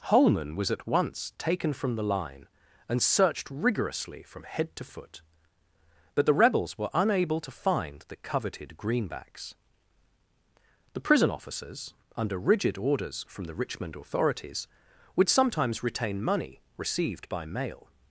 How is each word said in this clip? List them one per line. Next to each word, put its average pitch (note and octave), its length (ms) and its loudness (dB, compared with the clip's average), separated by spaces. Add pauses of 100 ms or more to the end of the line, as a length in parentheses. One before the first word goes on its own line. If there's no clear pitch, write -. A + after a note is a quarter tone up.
Holman G#2+ 500 6
was G2 160 0
at - 160 -6
once C#3+ 500 -2
taken E3 360 -2
from B2 220 -2
the A2 80 -2
line D#2+ 440 -2 (420)
and A#2+ 140 0
searched - 480 2
rigorously C3 720 -2
from - 200 -16
head - 320 -4
to - 80 -10
foot, - 380 -14 (960)
but C#3+ 100 4
the D3 80 6
Rebels D3+ 440 4
were G#2 160 -2
unable F3+ 460 2
to - 120 -10
find F2+ 560 -2
the - 80 -12
coveted F#2+ 600 -6
"greenbacks." G2+ 760 -4 (1400)
The C3 80 -4
prison C4 280 6
officers, - 640 -8 (240)
under G2+ 200 0
rigid B2+ 400 2
orders G2+ 520 -2
from F#2+ 160 -8
the D#2+ 100 -8
Richmond E2+ 400 -6
authorities, D#2 720 -2 (480)
would B2+ 140 4
sometimes D3+ 540 2
retain G#2+ 400 -2
money E3 380 -4 (160)
received A2 520 -4
by E2+ 160 -4
mail. F2 460 -8 (200)